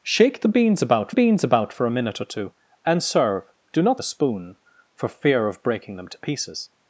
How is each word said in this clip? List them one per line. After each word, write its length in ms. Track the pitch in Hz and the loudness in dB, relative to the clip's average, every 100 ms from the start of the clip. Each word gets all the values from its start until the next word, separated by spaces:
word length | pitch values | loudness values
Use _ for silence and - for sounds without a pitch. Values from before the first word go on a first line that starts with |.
Shake 400 | - - 247 - | -4 4 4 4
the 60 | 220 | 0
beans 340 | 247 226 196 | 2 2 2
about 300 | - 110 104 | 2 2 2
beans 340 | - 233 208 | 2 2 2
about 300 | 127 123 104 | 2 2 0
for 160 | - 120 | -2 -2
a 40 | |
minute 300 | 123 117 - | -2 -4 -6
or 40 | |
two, 280 | 101 107 95 _ _ _ | -10 -8 -10 _ _ _
and 180 | - 170 | -2 -2
serve: 420 | - 175 120 98 - _ _ | 0 0 2 0 -6 _ _
do 80 | 156 | 0
not 180 | 196 262 | 0 0
a 40 | |
spoon, 540 | - - 143 101 90 - _ _ _ | -6 -2 -2 -2 -10 -20 _ _ _
for 140 | _ 117 | _ -10
fear 380 | - 147 131 107 | -2 0 2 0
of 160 | 92 | -2
breaking 340 | 127 107 - 92 | -4 -4 -8 -14
them 120 | 90 | -14
to 100 | - | -12
pieces. 520 | - 147 - 80 - _ | -10 -8 -10 -14 -18 _